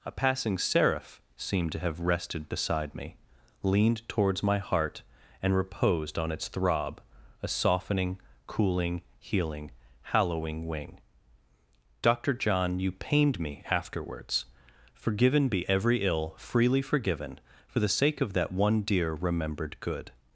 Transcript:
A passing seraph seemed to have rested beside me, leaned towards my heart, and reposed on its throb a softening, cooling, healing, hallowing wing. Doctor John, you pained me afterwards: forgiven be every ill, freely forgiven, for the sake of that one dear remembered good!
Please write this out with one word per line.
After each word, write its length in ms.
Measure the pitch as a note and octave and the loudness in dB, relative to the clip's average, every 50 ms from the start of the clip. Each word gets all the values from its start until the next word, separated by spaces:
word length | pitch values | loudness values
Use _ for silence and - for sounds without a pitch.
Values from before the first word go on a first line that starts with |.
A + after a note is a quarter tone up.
| _ | _
A 80 | E2+ | -10
passing 460 | - - C3+ C3 C3 - - A2 F#2+ | -4 0 0 0 0 0 -2 -2 -2
seraph 640 | F#2 - - - E3 E3+ A#2 D#2+ D2 - - - - _ _ _ | -2 -2 0 2 4 4 4 2 0 -6 -14 -20 -20 _ _ _
seemed 340 | - - - G2+ F#2 E2+ D#2+ - | -14 -6 -2 0 0 0 0 -2
to 60 | D#2+ | -2
have 200 | E2+ F2 D#2 E2 | -4 -4 -4 -2
rested 500 | E2+ F2 F2 E2+ - - - D#2+ D#2 - | 0 0 0 0 -2 -6 -8 -8 -6 -6
beside 460 | - - - - E2+ D#2 D#2 D2 - | -6 -6 -2 -2 -2 -2 -2 -4 -6
me, 220 | - C#2+ D#2+ - - - _ - - - _ _ _ | -10 -10 -10 -12 -16 -20 _ -20 -20 -20 _ _ _
leaned 460 | - F#2+ F#2+ G#2 G#2+ A2+ A#2 A2 - - | 0 2 4 6 6 4 4 0 -4 -4
towards 320 | - - G2+ G2 F#2 - | 0 2 2 2 0 0
my 160 | - G2+ G2+ | 0 0 0
heart, 460 | G2+ F#2+ - F#2+ E2+ D#2 D#2 - - - - - - - - - - - | 0 0 -2 0 0 0 -2 -6 -12 -20 -20 -20 -20 -20 -20 -12 -4 0
and 120 | F#2+ F#2+ | 2 2
reposed 640 | F#2+ F#2 - - - - A2 F2+ D#2+ D#2 D#2 - | 2 0 -2 -2 0 2 2 2 0 -2 -4 -4
on 140 | E2+ D#2+ D#2+ | -4 -2 -2
its 160 | D#2+ D#2 - | -4 -6 -6
throb 520 | - - F#2+ F#2 F2+ E2 D2+ D2+ D2 D2+ - - - - - - - - _ - | -8 -4 0 0 2 2 0 -2 -4 -8 -10 -18 -20 -20 -20 -20 -20 -12 _ -8
a 40 | |
softening, 720 | F#2 - - - G2+ F2+ F#2 - - G2+ F#2+ F#2 F2+ F#2 - - - - - _ | -8 -6 0 2 2 2 2 0 -2 -2 0 0 -2 -4 -8 -12 -20 -20 -20 _
cooling, 560 | - - - G#2+ F#2+ F2+ F2+ F2 F2 F2 E2 - - - - | -6 0 0 2 2 2 2 0 0 -2 -4 -8 -12 -20 -20
healing, 500 | - - - F#2+ E2+ D#2+ D2+ D2+ D2+ D2+ - - - - - - | -8 -2 -2 0 0 -2 -4 -6 -10 -12 -14 -18 -20 -20 -20 -20
hallowing 640 | - - - A2+ G2+ F2 E2+ D#2+ D#2+ D#2+ D#2 D#2+ E2 | -8 0 2 2 2 2 0 -2 -2 -4 -4 -4 -4
wing. 340 | D#2+ D#2+ D2+ D2 - - - _ _ _ - _ _ - _ _ _ _ _ _ _ _ _ _ _ _ _ | -4 -4 -6 -6 -10 -14 -20 _ _ _ -20 _ _ -20 _ _ _ _ _ _ _ _ _ _ _ _ _
Doctor 320 | - A#2 A#2+ - - D3 B2+ | 2 2 2 2 0 -2 -2
John, 460 | A#2 - G#2+ G2 F#2 F#2 F2+ F2+ F#2 | 0 0 2 2 2 2 0 0 0
you 120 | F#2+ F#2+ | -2 -2
pained 480 | F#2 - - - D3 D3 D3 D3 B2+ F2 | -4 -6 -4 0 2 4 4 2 2 0
me 220 | E2 D2 C#2+ - - - | -4 -6 -6 -8 -4 -2
afterwards: 760 | F#2 F2 E2+ - - E2+ D2+ C#2 B1+ B1 A#1 - - - - - - - - - - - - - _ | -2 -2 -2 -4 -8 -8 -8 -8 -10 -12 -8 -6 -6 -6 -6 -8 -20 -20 -20 -20 -20 -20 -20 -20 _
forgiven 540 | - - A#2 G#2+ G2+ B2 B2+ C#3 D3 C#3+ B2 | -4 -4 -2 2 4 4 4 4 4 2 2
be 200 | G#2 F#2 - - | 0 -2 0 2
every 340 | G2 F#2+ G2+ A#2 A#2+ A2+ F#2+ | 0 2 4 2 2 2 2
ill, 300 | F#2 E2+ D#2+ D#2 D#2+ - | 2 2 0 -2 -4 -6
freely 460 | - - - - A#2+ A#2 B2 C3 C#3 | -14 -16 0 2 4 4 4 4 2
forgiven, 580 | C3+ - - C#3 G#2+ G2 E2+ D2 D2+ C2+ C2 - _ _ - - - | 0 0 -2 0 0 -2 -2 -2 -4 -8 -8 -14 _ _ -20 -20 -20
for 120 | _ - A2 | _ 0 0
the 160 | G#2 G2+ - | 0 2 2
sake 260 | - C#3 D3+ D3+ - | 2 0 0 2 0
of 120 | C3+ G#2 F#2+ | -4 0 0
that 180 | F#2+ E2 - | 0 0 0
one 300 | F#2 F#2 G2+ G#2 A2+ A2 | 2 2 2 4 2 0
dear 320 | G2+ - G#2 F2+ E2+ D#2+ D#2+ | 0 2 2 2 2 0 -2
remembered 640 | D#2+ F2 F2 E2+ E2+ D#2+ D#2 D#2 D2 D#2+ D2+ - - | -2 0 0 0 0 -2 -2 -4 -4 -6 -8 -8 -8
good! 300 | - F2 D#2 C#2+ - - - _ _ _ _ | -6 -6 -6 -6 -8 -12 -20 _ _ _ _